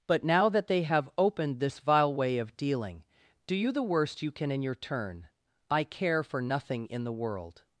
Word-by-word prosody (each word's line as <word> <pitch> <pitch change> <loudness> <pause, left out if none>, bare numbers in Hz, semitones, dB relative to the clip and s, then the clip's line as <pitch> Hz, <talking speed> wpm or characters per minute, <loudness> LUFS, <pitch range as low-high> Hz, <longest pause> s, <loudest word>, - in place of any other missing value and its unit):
But 170 -3 +3
now 175 +7 +6
that 210 -2 +1
they 185 -3 +2
have 155 -3 +1
opened 165 -9 +1
this 140 0 -2
vile 150 +1 +5
way 130 -2 0
of 115 -1 -5
dealing, 115 - -3 0.4
do 185 - 0
you 225 +7 +1
the 280 0 -1
worst 160 - 0
you 155 -1 -3
can 145 0 -4
in 135 0 -2
your 130 -1 -3
turn; 95 - -7 0.4
I 150 +1 +3
care 160 -1 0
for 140 -3 -5
nothing 130 -2 -3
in 120 +1 -6
the 120 - -4
world." 105 -7 -7
140 Hz, 210 wpm, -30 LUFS, 120-165 Hz, 0.4 s, now